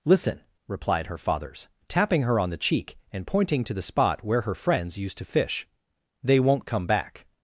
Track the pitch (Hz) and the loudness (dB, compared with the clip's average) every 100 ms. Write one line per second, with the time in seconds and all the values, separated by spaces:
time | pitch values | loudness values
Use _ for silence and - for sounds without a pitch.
0 | 151 185 - 73 _ _ - 101 - 85 | 6 4 4 -4 _ _ -10 -6 0 0
1 | 80 85 - 78 76 - - _ _ 175 | -2 -4 -2 -2 -4 -12 -18 _ _ 0
2 | 202 160 120 117 90 85 - 143 - - | 2 2 2 2 2 -2 0 -2 -4 -20
3 | _ 98 87 196 202 143 117 98 - - | _ -8 -2 0 2 0 -2 -4 -2 0
4 | 113 78 104 120 110 92 - 135 87 101 | 0 0 0 0 0 -2 0 0 -2 -6
5 | 98 - 92 156 - - - _ _ _ | -8 -8 -2 0 0 -4 -10 _ _ _
6 | _ _ 123 135 131 139 - 107 90 104 | _ _ 2 4 4 2 -2 -6 0 -2
7 | - - - _ | -2 -18 -20 _